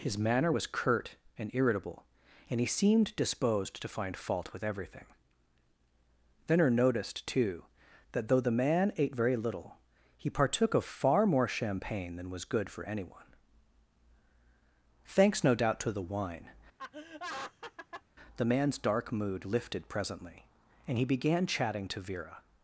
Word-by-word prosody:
His 105 - -3
manner 120 +10 +3
was 160 - +1
curt - - 0 0.2
and 105 - -7
irritable, 120 -7 0 0.4
and 120 - -1
he 120 - +2
seemed 210 - +4
disposed 110 -7 0
to - - -8
find - - -5
fault - - -4
with 100 - -12
everything. 100 -4 -6 1.4
Venner 160 -4 +5
noticed, 120 0 +1
too, 100 -10 0 0.5
that 110 - -3
though 130 - +6
the 125 -2 +1
man 160 - +3
ate 140 -3 0
very 120 +2 +3
little 115 -2 -5 0.4
he - - -4
partook 145 - +2
of - - +3
far 210 +2 +3
more 130 - +4
champagne 95 -4 -4
than 90 +1 -9
was 90 -1 -7
good - - -1
for - - -10
anyone. 100 -4 -9 1.7
Thanks 200 +1 +5
no 130 -5 +6
doubt 115 -2 +1
to 115 - -1
the 100 -2 -5
wine, 95 -2 -6 1.9
the 125 - 0
man's 135 +4 +2
dark 120 - -1
mood 100 -4 -3
lifted 120 +5 -3
presently, - - -7 0.4
and - - -2
he 130 - +2
began 150 +7 +2
chatting 105 - -1
to 105 - -5
Vera. 95 -1 -10
120 Hz, 145 wpm, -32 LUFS, 100-140 Hz, 1.9 s, though